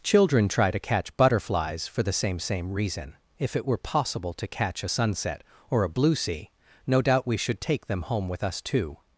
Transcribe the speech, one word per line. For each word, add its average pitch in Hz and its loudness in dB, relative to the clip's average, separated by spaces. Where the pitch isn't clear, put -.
Children 143 6
try 98 2
to 98 -4
catch - -2
butterflies 90 2
for - -4
the 95 0
same 92 -2
same 90 -4
reason. 98 -4
If - -4
it 123 -2
were - 0
possible 92 -2
to - -8
catch - -4
a 98 -6
sunset 101 -2
or 117 2
a 90 0
blue 139 2
sea, - -6
no 131 4
doubt 127 2
we 117 0
should - -2
take - -4
them 95 -2
home 101 -2
with 90 -4
us, - -4
too. 82 -2